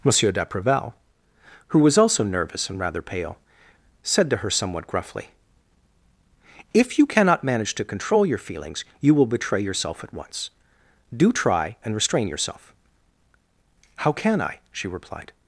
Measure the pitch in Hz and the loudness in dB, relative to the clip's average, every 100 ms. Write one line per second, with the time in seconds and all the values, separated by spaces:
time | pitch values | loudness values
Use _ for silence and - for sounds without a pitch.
0 | 143 - 107 92 87 98 107 135 - - | 4 4 2 0 -4 -4 0 -2 -4 -16
1 | _ _ _ _ - - _ 160 151 147 | _ _ _ _ -20 -20 _ 4 6 6
2 | 220 - 104 92 82 - - 95 90 82 | 4 2 0 -2 -4 -6 -8 -6 -6 -6
3 | - 95 85 90 _ _ _ _ _ _ | -8 -8 -8 -10 _ _ _ _ _ _
4 | - - 160 120 104 - 98 82 - 92 | -2 0 2 0 -2 -4 -4 -6 -4 -6
5 | - - - _ _ _ _ _ _ _ | -6 -14 -16 _ _ _ _ _ _ _
6 | _ _ _ _ _ - - 214 254 - | _ _ _ _ _ -20 0 2 4 4
7 | 285 220 190 165 135 120 107 - 104 101 | 4 6 4 4 2 -2 -2 -6 -6 -6
8 | - 214 202 107 - 82 73 76 - _ | 2 2 4 0 -4 -10 -10 -12 -12 _
9 | 143 147 123 117 - 101 98 92 85 85 | 4 6 4 0 -2 -2 -2 -4 -6 -8
10 | - - - - - _ _ _ _ _ | -12 -14 -12 -12 -12 _ _ _ _ _
11 | _ 120 190 254 123 87 78 - 113 107 | _ 2 2 4 0 0 -2 -8 -6 -4
12 | - 160 101 71 - - _ _ _ _ | -2 -2 -2 -4 -8 -10 _ _ _ _
13 | _ _ _ _ _ _ _ _ _ - | _ _ _ _ _ _ _ _ _ -4
14 | 151 147 220 208 80 - _ - 98 87 | -2 0 0 0 -4 -8 _ -10 -8 -10
15 | - 80 - _ | -12 -16 -16 _